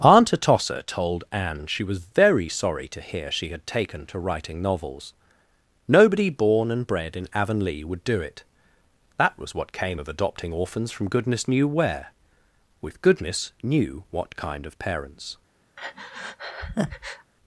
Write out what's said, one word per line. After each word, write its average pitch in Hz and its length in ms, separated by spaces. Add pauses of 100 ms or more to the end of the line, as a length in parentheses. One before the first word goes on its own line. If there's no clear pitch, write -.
Aunt 214 280
Atossa - 560
told 87 440
Anne 80 360
she - 160
was 98 160
very 151 500
sorry 76 380
to - 120
hear 76 300
she 82 200
had 78 180
taken 98 400
to - 100
writing 85 420
novels; 80 540 (760)
nobody 196 440
born 110 400
and 120 160
bred 82 280
in 90 200
Avonlea 98 480
would 87 200
do 117 160
it; - 240 (760)
that - 180
was - 160
what - 180
came 92 300
of 73 80
adopting 82 460
orphans 101 400
from 101 160
goodness 120 400
knew 131 180
where, 143 460 (680)
with 127 200
goodness 87 500 (100)
knew 101 500
what - 260
kind 73 280
of 78 140
parents. - 580 (2000)